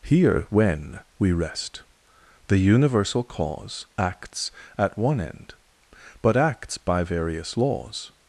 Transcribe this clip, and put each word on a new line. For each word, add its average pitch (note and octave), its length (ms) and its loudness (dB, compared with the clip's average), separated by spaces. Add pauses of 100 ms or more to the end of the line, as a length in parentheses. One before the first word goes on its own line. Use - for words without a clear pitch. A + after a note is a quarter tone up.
Here, D3 480 2
when, E2+ 520 0 (180)
we F#2+ 120 4
rest: - 520 -4 (640)
"The G2+ 100 4
Universal A#2 680 4
Cause - 600 -8 (120)
Acts - 540 -6 (260)
at G2 200 0
one B2 240 -2
end, - 340 -12 (680)
but A2 160 4
acts C#3+ 400 -2
by F2+ 260 -2
various E2 540 -4
laws." A#2 540 -4 (160)